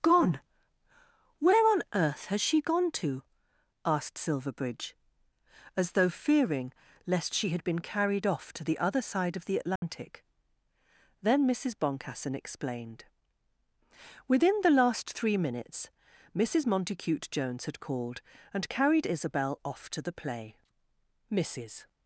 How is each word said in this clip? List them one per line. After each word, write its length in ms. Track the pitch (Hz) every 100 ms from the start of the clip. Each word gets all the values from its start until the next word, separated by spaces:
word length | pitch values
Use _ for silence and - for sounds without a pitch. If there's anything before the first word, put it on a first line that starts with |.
"Gone! 400 | 330 349 254 135 _ _ _ _ _ _ _ _ _ _
Where 280 | 311 427 440
on 100 | 403 -
earth 340 | 202 156 147 -
has 140 | 208
she 200 | - 311
gone 300 | 302 339 359
to?" 300 | - 151 131 _ _ _ _ _ _
asked 320 | - 151 - -
Silverbridge, 800 | - 143 135 - 127 113 - _ _ _ _ _ _ - -
as 160 | - 175
though 180 | - 180
fearing 640 | - - 302 226 139 127 _ _ _
lest 280 | - 175 -
she 160 | - 196
had 140 | 165
been 140 | - 170
carried 460 | - 208 202 202
off 280 | 202 165 -
to 100 | -
the 160 | 147 -
other 220 | 175 262
side 340 | - 196 180
of 100 | 175
the 120 | - 190
Atlantic. 680 | 165 185 170 - - - _ _ _ _ _ _ _ _ _ _
Then 240 | 202 285
Missus 300 | 262 247 254
Boncassen 600 | - 147 135 - - 139
explained. 680 | 135 - - 135 120 113 113 - _ _ _ _ _ _ _ _ - - - -
Within 320 | 254 349 415
the 100 | 359
last 380 | 277 247 233 -
three 280 | - 220 202
minutes 520 | 156 120 - - - _ _ _ -
Missus 320 | 175 226 -
Montacute 640 | 254 190 180 185 - 156 -
Jones 360 | - 131 123
had 160 | - -
called 400 | - 127 120 120 _ - -
and 160 | 196 -
carried 380 | - 277 320 -
Isabel 520 | 165 160 143 135 143
off 240 | 143 - -
to 120 | -
the 120 | 135
play. 460 | - 143 120 110 _ _ _ _ _ _ _ _
Missus. 560 | 202 160 - 113 - - _